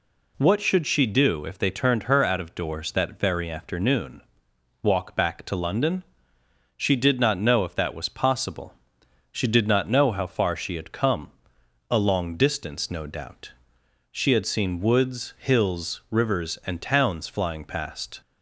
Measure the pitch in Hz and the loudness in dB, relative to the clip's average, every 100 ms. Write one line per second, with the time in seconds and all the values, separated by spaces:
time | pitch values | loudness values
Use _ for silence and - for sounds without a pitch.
0 | _ _ _ - 143 208 - 185 151 - | _ _ _ 2 4 4 2 0 2 0
1 | 120 107 139 78 78 - 98 - 127 117 | 2 4 2 0 -6 -2 -2 2 0 0
2 | 113 139 113 92 85 - 82 78 78 - | 2 2 2 0 -4 -6 -4 -4 -2 -2
3 | 85 - 98 87 85 80 - 87 107 143 | -2 0 0 0 -2 -6 -6 -2 2 0
4 | 151 - _ _ _ _ _ _ 107 92 | -2 -14 _ _ _ _ _ _ 2 2
5 | - - 87 - - 95 87 104 151 185 | 0 0 0 -2 -6 -2 0 0 0 -2
6 | - _ _ _ _ _ _ _ - 131 | -8 _ _ _ _ _ _ _ -2 2
7 | 135 127 120 95 110 120 90 - 82 85 | 2 2 0 2 2 4 2 -2 -2 -4
8 | - - 135 127 - 80 - _ _ _ | -10 0 0 0 -4 -8 -14 _ _ _
9 | _ _ _ - 117 113 107 101 80 127 | _ _ _ -4 2 2 4 2 2 2
10 | 139 98 92 - 92 85 - 85 - - | 2 0 -4 0 0 0 -4 -6 -8 -2
11 | - 95 73 _ _ _ _ _ _ 113 | 0 0 -6 _ _ _ _ _ _ 2
12 | 101 95 87 85 143 - 78 73 - 82 | 4 2 -2 0 0 0 -10 -8 -6 -6
13 | 76 76 65 - - - _ _ _ _ | -6 -10 -10 -16 -20 -20 _ _ _ _
14 | _ - 143 117 98 - 95 87 104 123 | _ -4 2 2 0 -2 -2 0 2 2
15 | 131 123 - - - 127 98 87 82 - | 2 -4 -12 -10 0 2 2 -2 -6 -10
16 | _ 110 113 95 82 - - 87 - 139 | _ 0 2 0 -2 -8 -6 -8 0 2
17 | 127 82 - - 87 80 76 82 76 - | 2 -2 -6 -4 -4 -4 -6 -6 -6 -10
18 | - - _ _ | -12 -14 _ _